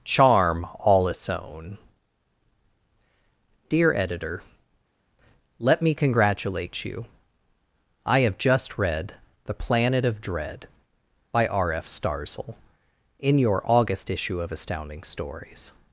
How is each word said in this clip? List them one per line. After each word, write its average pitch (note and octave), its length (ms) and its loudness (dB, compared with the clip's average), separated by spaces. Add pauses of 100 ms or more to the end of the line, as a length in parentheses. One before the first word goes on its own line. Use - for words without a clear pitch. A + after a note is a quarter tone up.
"Charm F2+ 600 4 (140)
All F#2+ 280 4
Its - 220 0
Own" E2+ 480 -10 (1900)
Dear D#3+ 240 4
Editor: F2 480 -4 (1160)
Let C3+ 220 2
me E3 140 2
congratulate G#2 880 0
you. G2+ 220 -10 (960)
I B2+ 160 2
have A2 160 2
just - 400 0
read F2 380 -2 (320)
"The G#2+ 80 -6
Planet B2 500 0
of A#2 160 -2
Dread," E2 480 -8 (640)
by A#2 140 2
R F#2 260 0
F D#2+ 140 -4
Starzl, - 720 -4 (600)
in C#3+ 200 2
your A2 260 2
August A#2 460 2
issue F2+ 320 -4
of E2+ 100 -6
Astounding D#2 500 -4
Stories. - 720 -10 (200)